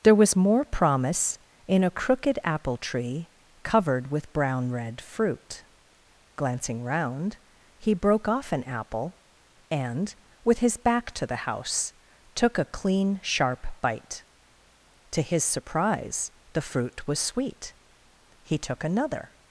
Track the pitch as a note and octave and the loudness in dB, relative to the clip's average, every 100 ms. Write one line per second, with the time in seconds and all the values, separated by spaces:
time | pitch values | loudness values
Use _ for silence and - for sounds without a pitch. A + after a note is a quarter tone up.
0 | A3 G#3+ G#3 F#3 F#3+ A#3 D4 - E3 C3+ | 8 8 8 6 6 4 2 2 4 4
1 | B2+ F3+ - - - _ - F#3+ F#3 - | 0 0 -2 -4 -16 _ 2 4 4 0
2 | - B3+ C#4+ - E3+ D#3 C3 B2 - B2+ | 0 2 2 0 -2 -2 -2 -4 -4 -4
3 | A#2+ C#3+ E3+ _ _ - - A3 E3+ B2+ | -4 -6 -8 _ _ -16 0 2 2 -2
4 | C3 D3 - D3+ C3+ C3 B2 B2 A#2 B2 | -2 -6 -4 0 0 0 -2 -4 -6 -10
5 | - - G#3+ B2+ _ - - _ _ _ | -12 -2 -2 -2 _ -18 -18 _ _ _
6 | _ _ _ - C#3 B2 - A#2 A#2+ D#3 | _ _ _ -4 -4 -2 -6 -6 -4 -2
7 | C#3 C3 F#3+ - _ _ _ _ A3 G3+ | -2 -4 -6 -8 _ _ _ _ 0 2
8 | G3+ G#3+ G#3 A#3+ - C#3+ B2+ B2 G#2+ A2 | 4 2 2 -4 -2 -6 -4 -8 -6 -6
9 | D3 - _ _ _ _ _ D3+ B2 A#2+ | -6 -10 _ _ _ _ _ -4 -4 -4
10 | G#3 - _ _ A#3 A#3 A#3+ - A#3+ A#3 | -6 -8 _ _ 0 2 2 2 0 0
11 | - - C3+ A#2 - G#2+ - - - _ | -4 -8 -6 -4 -6 -6 -4 -4 -4 _
12 | _ _ - - A#3+ - D3+ - G3 F#3+ | _ _ -14 0 0 2 -4 -2 0 2
13 | G3 G3 - - C3 B2+ - - B2 A2+ | 0 -2 -4 0 0 0 -6 -2 -4 -4
14 | - - - _ _ _ _ _ _ _ | -10 -16 -18 _ _ _ _ _ _ _
15 | _ - C#3+ E3 - - - D#3+ G3+ F#3 | _ -4 0 0 0 -2 -4 0 0 -2
16 | - - - - - D#3 - C3+ B2 - | -4 -6 -6 -10 -6 -6 -2 -2 -4 -6
17 | - D3 - - C4+ - - - _ _ | -6 -4 -2 -4 -6 -8 -16 -16 _ _
18 | _ _ _ _ - D#3 - B2+ D#3 G3 | _ _ _ _ -4 -4 -2 -6 -2 -2
19 | C#4+ - - _ _ | -2 -6 -10 _ _